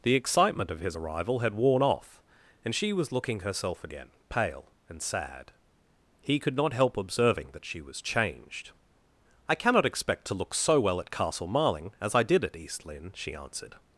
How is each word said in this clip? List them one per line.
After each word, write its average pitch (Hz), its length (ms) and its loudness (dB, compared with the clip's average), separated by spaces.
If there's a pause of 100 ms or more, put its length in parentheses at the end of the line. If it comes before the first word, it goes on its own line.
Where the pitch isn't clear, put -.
The 123 120 4
excitement 123 560 2
of 80 80 -6
his 82 180 -4
arrival 82 460 -2
had 110 140 0
worn 127 280 4
off, - 400 -2 (420)
and 117 100 -2
she 208 180 0
was 170 200 -2
looking 120 280 -2
herself 95 420 -4
again, 67 280 -12 (180)
pale 78 420 -2 (180)
and 82 140 -12
sad; 65 500 -6 (680)
he 143 180 0
could 139 160 -2
not 143 180 0
help 131 240 2
observing 98 540 0
that - 140 -14
she - 160 -10
was 67 200 -14
changed. - 680 -4 (760)
"I 160 80 4
cannot 233 280 4
expect - 420 -2
to 107 80 -2
look 92 200 -4
so 156 240 4
well 92 220 4
at - 100 -12
Castle 85 380 -2
Marling 104 520 0
as 104 140 -2
I 120 80 6
did 175 220 2
at - 100 -6
East 82 320 -12
Lynne," 76 260 -12
she - 220 -10
answered. - 400 -12 (220)